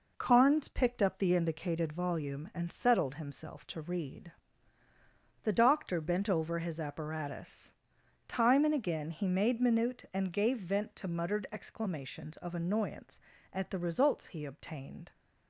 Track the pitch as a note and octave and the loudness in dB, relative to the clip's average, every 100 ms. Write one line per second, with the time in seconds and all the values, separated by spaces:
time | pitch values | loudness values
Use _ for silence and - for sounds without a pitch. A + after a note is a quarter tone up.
0 | _ _ - B3 C4+ D4+ - - B3 - | _ _ 4 6 8 4 0 0 0 2
1 | F#3+ - F3+ F3 E3 D#3+ F3+ E3 D#3+ D#3 | 0 2 2 4 2 -2 -4 -2 -2 -2
2 | F3+ E3+ C#3+ C#3 D#3 - E3+ - A#3+ G#3+ | -2 -2 -2 -6 -6 -6 -6 0 2 4
3 | C#3 C#3+ C#3+ - D#3 - - E3+ D3+ F3+ | 2 -4 -8 -8 -10 -12 -10 -10 -4 -4
4 | C#3+ D3+ E3+ - _ _ _ _ _ _ | -4 -10 -16 -20 _ _ _ _ _ _
5 | _ _ _ _ A3+ F3+ A#3 D4+ - F3 | _ _ _ _ 0 6 6 4 0 -2
6 | D#3 F3 G#3 E3 D#3+ E3+ E3+ D#3 D3 - | 0 0 2 0 0 -2 -2 -4 -6 -4
7 | D3+ D#3 D3 B2 - - - _ _ _ | -6 -4 -4 -6 -10 -16 -18 _ _ _
8 | _ _ - - A#3 C4+ D4+ D4+ F#3+ D#3+ | _ _ -10 2 4 6 4 2 0 -2
9 | D3+ E3 F#3+ F3+ A3 A#3 B3 A3+ A#3+ B3 | -4 -2 0 2 2 2 2 4 2 -4
10 | - G3 F#3+ F#3+ G#3+ B3 F3 G3+ G#3+ - | -6 -4 -2 2 0 0 0 -2 -2 -6
11 | F#3 E3+ E3+ G#3 G3+ - - - G#3 D#3+ | -4 -2 0 -2 -4 -10 -12 -6 -4 -4
12 | C3+ - D#3 - F3 E3+ E3+ G#3+ F#3 - | -6 -10 -10 -8 -6 -4 0 0 0 -6
13 | - - - - _ F#3+ F#3+ F#3 E3+ E3+ | -14 -20 -20 -20 _ -6 -4 -2 -2 4
14 | C#4+ A#3 - D#3+ D3 D#3 - D3+ C3+ - | 2 2 -6 -8 -8 -10 -10 -8 -8 -12
15 | F3 _ _ _ | -16 _ _ _